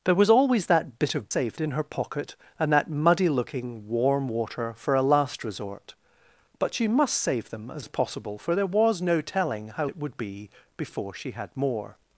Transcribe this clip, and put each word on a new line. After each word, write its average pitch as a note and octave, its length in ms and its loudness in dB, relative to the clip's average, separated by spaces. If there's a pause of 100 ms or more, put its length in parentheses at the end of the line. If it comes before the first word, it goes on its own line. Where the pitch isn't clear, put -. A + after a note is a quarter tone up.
There F3+ 120 4
was G3 160 6
always B3 340 6
that E3 320 2
bit - 160 0
of B2+ 180 -6
save B2+ 320 -2
in D#3 120 -2
her D3 100 -2
pocket - 540 -6 (240)
and D3+ 120 2
that D3 180 4
muddy E3+ 380 4
looking, B2 600 -2
warm C3 400 2
water A#2 480 -4
for - 180 0
a C3+ 80 4
last C#3 420 2
resort; G2+ 500 -8 (680)
but - 160 -2
she A3+ 100 0
must B3 340 2
save C3 300 -2
them A2 240 -10
as C#3+ 120 -10
as B2+ 80 -12
possible, A2 500 -4
for E3+ 180 -2
there G3 120 0
was G#3 340 2
no F3 180 2
telling C3 560 -4
how D3+ 100 -2
it - 120 -6
would D3 200 -6
be G2+ 320 -8 (280)
before G#2 360 -6
she - 200 -10
had G#2+ 220 -8
more. A#2 440 -4 (180)